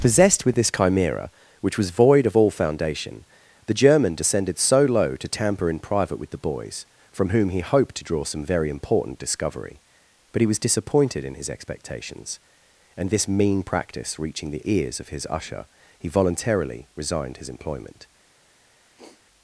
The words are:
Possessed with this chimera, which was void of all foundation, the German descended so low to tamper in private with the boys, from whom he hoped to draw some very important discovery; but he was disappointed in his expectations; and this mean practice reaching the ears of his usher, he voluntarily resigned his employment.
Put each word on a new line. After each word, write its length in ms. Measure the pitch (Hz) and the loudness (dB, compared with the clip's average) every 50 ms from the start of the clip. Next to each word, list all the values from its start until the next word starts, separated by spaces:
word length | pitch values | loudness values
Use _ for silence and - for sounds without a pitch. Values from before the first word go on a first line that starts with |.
Possessed 440 | - 123 107 170 180 202 - - - | 4 4 6 8 6 6 6 4 2
with 100 | 127 120 | 2 2
this 160 | 120 110 - | 2 2 2
chimera, 580 | - - 98 92 95 95 90 78 58 50 - - _ _ - _ _ _ | 2 2 2 4 4 4 2 0 -2 -4 -8 -12 _ _ -20 _ _ _
which 160 | - 98 - | -4 -2 0
was 140 | - 104 90 | 0 -2 -2
void 340 | 85 - 120 135 143 143 127 | 4 6 6 8 8 6 4
of 100 | 110 90 | 4 4
all 140 | 110 110 101 | 4 4 4
foundation, 720 | - - 92 78 76 78 82 78 73 - - - - 55 - _ - - _ _ _ _ _ | 2 0 -2 -2 0 -2 -4 -4 -4 -6 -8 -10 -12 -16 -20 _ -20 -20 _ _ _ _ _
the 60 | - 110 | -4 2
German 420 | 110 127 139 151 156 123 90 82 | 6 8 8 8 8 4 2 0
descended 420 | - - - - 101 98 90 85 | 0 -2 0 0 0 0 -2 -2
so 260 | - - - 131 135 147 | -2 2 4 4 4 4
low 320 | 135 120 110 90 69 67 | 4 2 2 2 0 -2
to 120 | - - | -6 -8
tamper 420 | 87 - - 107 104 104 95 92 82 | -8 -6 -2 -2 -2 -2 0 -2 -2
in 80 | 82 | -2
private 400 | 78 - - 104 101 95 - 80 | -4 -4 -2 0 0 0 -2 -4
with 140 | - 71 - | -10 -8 -12
the 80 | - 71 | -12 -8
boys, 480 | - 80 71 60 55 50 - - - _ _ _ _ _ | -6 -6 -6 -6 -10 -12 -14 -14 -16 _ _ _ _ _
from 180 | _ - 98 87 | _ -2 -2 2
whom 200 | 101 117 104 92 | 2 2 2 2
he 100 | 90 92 | -2 -4
hoped 340 | 87 - - 139 120 - - | -2 2 2 2 2 2 -4
to 60 | - - | -14 -8
draw 200 | - 85 76 73 | -4 -4 -4 -4
some 200 | - - 78 73 | -6 -8 -8 -4
very 280 | 78 90 85 78 76 | -2 -2 0 0 -2
important 480 | 71 71 - - - 92 - - 65 _ | -4 -8 -4 0 0 0 0 -4 -10 _
discovery; 600 | 67 - - - 80 76 - 62 50 50 - - _ _ _ _ _ _ _ _ _ _ | -6 -6 -6 -4 -4 -6 -6 -8 -14 -14 -18 -20 _ _ _ _ _ _ _ _ _ _
but 100 | - 127 | 0 0
he 60 | 117 | 2
was 100 | 104 107 | 2 2
disappointed 680 | - - 120 - 110 - - - 147 143 123 - 76 65 | 0 0 0 0 0 -2 2 2 2 2 2 -2 -8 -8
in 120 | 67 67 | -8 -10
his 160 | 71 71 - | -10 -10 -10
expectations; 880 | 62 - - - 76 - - - 69 57 - - - - - - - - _ _ _ _ _ _ _ _ _ _ _ | -10 -12 -10 -12 -12 -12 -10 -12 -12 -12 -12 -14 -14 -14 -12 -14 -14 -14 _ _ _ _ _ _ _ _ _ _ _
and 140 | - 87 95 | -6 -2 -2
this 160 | 107 104 - | 0 0 0
mean 340 | - 98 101 104 101 98 98 | 0 2 2 4 4 2 0
practice 560 | 90 - - 90 - - - - 60 - - | -2 -2 -4 -4 -4 -4 -10 -10 -8 -8 -8
reaching 320 | - 78 78 71 - - 76 | -6 -8 -8 -6 -8 -8 -8
the 140 | 73 69 - | -8 -6 -2
ears 340 | - 107 92 71 62 - - | 0 0 0 0 -2 -6 -10
of 100 | - - | -10 -10
his 180 | 78 71 - | -10 -10 -8
usher, 400 | - - 80 - - - 50 50 _ _ _ _ _ _ _ | -6 -6 -8 -6 -8 -12 -12 -12 _ _ _ _ _ _ _
he 80 | - | -10
voluntarily 800 | 87 - 98 95 90 85 - - 120 107 95 78 64 58 58 - _ _ | 0 2 2 2 2 0 0 -2 0 0 0 -2 -4 -8 -12 -14 _ _
resigned 420 | - 76 - 87 80 69 64 - | -10 -6 -4 -4 -4 -4 -6 -10
his 100 | - 65 | -12 -14
employment. 600 | 65 62 - - 80 73 64 52 50 50 _ - _ _ _ _ _ _ _ _ _ _ _ _ _ _ _ _ _ _ _ - - - _ _ _ _ _ | -14 -14 -10 -8 -8 -8 -8 -10 -16 -18 _ -20 _ _ _ _ _ _ _ _ _ _ _ _ _ _ _ _ _ _ _ -20 -20 -20 _ _ _ _ _